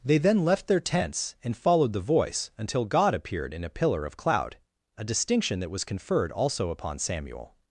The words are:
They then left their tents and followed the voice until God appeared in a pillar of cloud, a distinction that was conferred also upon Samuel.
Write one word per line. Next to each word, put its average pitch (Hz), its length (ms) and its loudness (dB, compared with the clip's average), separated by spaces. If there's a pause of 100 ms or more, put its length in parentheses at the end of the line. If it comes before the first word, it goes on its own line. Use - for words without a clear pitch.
They 147 140 4
then 185 260 4
left 175 240 2
their 190 120 4
tents - 640 -2
and 117 120 -2
followed 160 380 4
the 104 60 -2
voice 110 580 0
until 113 280 -2
God 160 280 2
appeared 78 400 -6
in 82 100 -6
a 85 60 -6
pillar 101 360 0
of 73 120 -10
cloud, 87 400 -2 (400)
a 113 60 -8
distinction 113 560 0
that 87 120 -4
was 95 140 -6
conferred 98 460 -2
also 101 400 0
upon 76 260 -6
Samuel. 69 580 -6 (160)